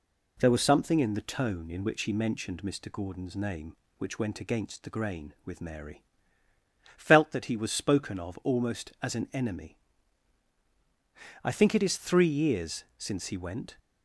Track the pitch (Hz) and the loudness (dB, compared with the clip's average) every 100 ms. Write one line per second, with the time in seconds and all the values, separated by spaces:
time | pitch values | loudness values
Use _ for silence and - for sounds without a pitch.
0 | _ _ _ - 127 120 - 147 - 165 | _ _ _ 2 4 6 4 4 4 2
1 | 117 104 - - 123 87 82 87 101 - | 2 0 -4 -4 -2 -2 -6 -4 -4 -2
2 | - 104 113 - - 87 95 - - - | -2 0 0 -2 -6 -6 -6 -8 -10 -6
3 | 98 90 92 98 104 85 78 - _ _ | -6 -6 -8 -4 -4 -4 -10 -16 _ _
4 | - - 107 101 98 117 92 - - 110 | -8 -4 -4 -4 -4 -4 -4 -10 -10 -4
5 | 110 85 73 - - 87 85 78 76 - | -4 -6 -10 -14 -14 -10 -10 -10 -12 -16
6 | _ _ _ _ _ _ _ _ - - | _ _ _ _ _ _ _ _ -20 -20
7 | - 156 151 127 - 113 107 - - 143 | 8 8 8 -6 -4 -4 -2 0 4 4
8 | - 95 87 - 139 123 120 117 - - | 2 -8 -8 -6 0 0 0 -4 -10 -8
9 | 127 120 - 139 123 85 80 _ _ _ | -6 -4 -4 -2 -2 -4 -10 _ _ _
10 | _ _ _ _ _ _ _ _ _ _ | _ _ _ _ _ _ _ _ _ _
11 | _ - - - 120 - 208 220 190 - | _ -20 -20 -8 -6 4 4 4 0 -2
12 | - 180 175 143 156 101 82 - - _ | 2 4 6 4 2 0 -2 -8 -12 _
13 | - 98 - 95 87 107 175 - _ _ | -6 -6 -4 -8 -6 -8 -10 -16 _ _